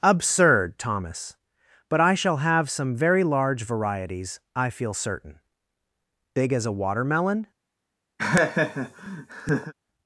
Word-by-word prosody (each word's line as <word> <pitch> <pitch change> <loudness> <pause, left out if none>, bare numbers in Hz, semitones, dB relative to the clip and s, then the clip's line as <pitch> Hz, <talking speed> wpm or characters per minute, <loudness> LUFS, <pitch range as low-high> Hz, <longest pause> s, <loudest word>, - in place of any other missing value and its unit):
"Absurd, 175 - +5
Thomas! 100 -7 -6 0.5
But 160 +1 +2
I 180 +3 +6
shall 185 -4 +1
have 165 -1 +2
some 130 -4 -3
very 180 +8 +4
large 135 -6 0
varieties, 100 -4 -5 0.2
I 125 -1 -1
feel 115 -4 -6
certain." - - -6 0.9
"Big 130 0 0
as 125 -4 0
a 115 - -2
watermelon?" 140 - -1
130 Hz, 100 wpm, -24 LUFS, 105-165 Hz, 0.9 s, I